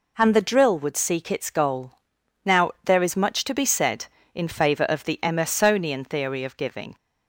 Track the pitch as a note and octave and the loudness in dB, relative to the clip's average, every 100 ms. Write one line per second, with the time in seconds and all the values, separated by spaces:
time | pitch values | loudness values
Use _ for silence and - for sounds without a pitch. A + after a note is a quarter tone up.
0 | _ - A3+ G#3+ G3 B3+ C4+ E3 D3 - | _ 2 4 4 2 4 4 2 -4 -4
1 | - E3+ - G3 - - D3 C3 C3 _ | -2 -4 -2 -6 -4 0 0 -2 -10 _
2 | _ _ _ _ G3 F#3 F3 - - F#3 | _ _ _ _ 2 2 2 -2 2 2
3 | F3 F#3+ G3 - - C#4 C4+ - C#3 G#2+ | 2 0 -2 -2 -4 -2 -2 0 -2 -2
4 | - _ _ - E3 - D3+ D3 - D3+ | -12 _ _ -8 -8 0 0 2 0 -2
5 | - D#3 E3+ E3 D#3+ - G#3+ G#3 E3 C3+ | -4 -4 -2 -2 -2 2 2 2 -2 -6
6 | C3 D3+ C3+ C3+ C3 - C3 G#2 G#2+ - | -6 -4 -4 -6 -8 -6 -8 -6 -16 -18
7 | _ _ | _ _